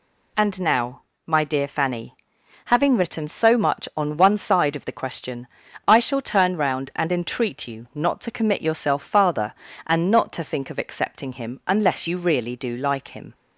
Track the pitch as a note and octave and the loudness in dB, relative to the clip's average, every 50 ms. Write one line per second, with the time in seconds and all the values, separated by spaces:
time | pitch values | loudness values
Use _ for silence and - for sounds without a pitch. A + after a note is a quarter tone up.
0 | _ _ _ _ _ _ _ G#3 G#3+ G#3 G3 F#3+ F#3 D#3+ C#3+ B2+ A#2+ B2 B2+ - | _ _ _ _ _ _ _ 0 0 0 0 -2 0 0 2 0 0 -4 -8 -14
1 | _ _ _ _ _ - D#3+ D#3 D#3 C#3+ D3+ C#3+ C#3+ C#3 - - C#3 C3 B2+ A2+ | _ _ _ _ _ 0 2 2 2 2 0 0 0 -2 0 0 0 0 0 -4
2 | A#2 B2 _ _ _ _ _ _ _ _ - - _ - A#3+ A#3+ C#4 C#4+ B3+ G#3 | -8 -12 _ _ _ _ _ _ _ _ -20 -20 _ 0 2 4 4 4 4 4
3 | F3 - - E3 D3+ D3+ - - - A3+ A#3+ A#3+ F#3 D#3 - - - - _ D#3 | 2 0 0 -6 -6 -6 -2 2 4 4 4 4 2 0 0 -2 -8 -8 _ -4
4 | D3 D3 D3+ D3 F#3 G3 G#3 G3 - - G3+ F3+ D#3+ D3 - C#3+ - - - - | -4 -4 4 4 6 6 6 2 0 2 2 2 2 0 -2 -4 -8 -8 -8 -6
5 | - B2+ - - - C3 B2 A#2+ B2 _ _ _ _ - - - _ - G#3+ A#3 | -8 -6 -6 -8 -8 -8 -8 -8 -10 _ _ _ _ -20 -20 -4 _ 4 4 4
6 | A#3+ - C#4+ C#4 - - - G3+ F#3 F3+ F#3 D#3+ D3 C#3 C3 C3 C3+ - _ - | 4 2 -2 -2 -4 0 2 2 2 2 2 0 0 0 0 -2 -6 -6 _ -4
7 | E3 E3 F3+ F3 E3+ - - - A#3 G3+ C#3 - - B2+ A2+ A2 A#2 - _ D3 | -2 -2 -2 -2 -2 -4 -2 -2 -2 -2 -2 -8 -12 -10 -10 -12 -14 -12 _ -2
8 | D#3 E3+ - - - A#3 - - A3+ G#3+ G3+ - - D#3+ D#3 - - D3 C#3 C#3+ | -2 -2 -2 -2 -8 -8 -4 -2 0 0 0 0 0 -2 -2 0 0 0 -2 -2
9 | - - - G#3 G3 F3+ C#3+ - G#2 G#2+ - _ - - - - - - E3 E3 | -4 0 2 4 4 4 2 -2 -4 -4 -8 _ -20 -20 -20 -18 -2 0 0 2
10 | E3+ F#3 A3 A#3 - - - - D#3+ - - C#3 C3+ - C#3+ - - - - - | 2 4 2 2 2 0 -6 -8 -6 -4 -4 -6 -4 -6 -6 -6 -6 -6 -4 -4
11 | - - _ - D3 C3 B2 - A#2+ A2+ B2+ - _ - G3 G#3+ G#3 F#3 D#3 - | -4 -4 _ -10 -10 -8 -8 -8 -8 -8 -8 -8 _ 0 0 4 2 2 0 0
12 | - E3+ F3 F3+ E3+ F3 D#3 B2+ A2+ A#2+ B2 A#2 - B2 A#2+ B2 C3+ C#3+ C#3 C#3 | -4 -4 -4 -2 0 2 2 2 0 -4 -6 -6 -4 -6 -4 -2 -2 -2 -2 -2
13 | _ - - A2 G2 G#2+ - _ _ _ _ | _ -12 -14 -14 -14 -14 -18 _ _ _ _